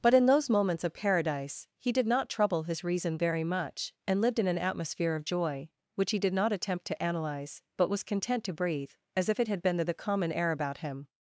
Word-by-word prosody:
But 235 +2 +8
in 255 -1 +8
those 280 +1 +6
moments 195 -6 +3
of 170 -2 -2
paradise 160 -8 0
he 245 - -1
did 255 -1 +2
not 245 +3 +2
trouble 205 -7 +2
his 165 0 -4
reason 175 -2 -1
very 165 -1 +1
much, 175 -2 -3
and 195 0 +2
lived 235 0 +2
in 205 - +3
an 175 -1 +1
atmosphere 170 -2 -1
of 155 -1 -6
joy 160 -3 -2 0.2
which 195 +2 +1
he 210 - +1
did 195 -1 +1
not 210 +3 +3
attempt 185 -2 -2
to - - -4
analyze, 150 -4 -3
but 180 -1 +3
was 200 0 -1
content 220 +3 -1
to 185 - -4
breathe 155 -5 -2 0.2
as 185 +1 +1
if 215 - +1
it 240 - +3
had 200 -4 -2
been 180 -2 +2
the 165 - +1
the 170 - -1
common 200 -5 -1
air 170 0 +1
about 145 -3 -3
him. 140 -3 -7
180 Hz, 235 wpm, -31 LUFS, 160-205 Hz, 0.2 s, But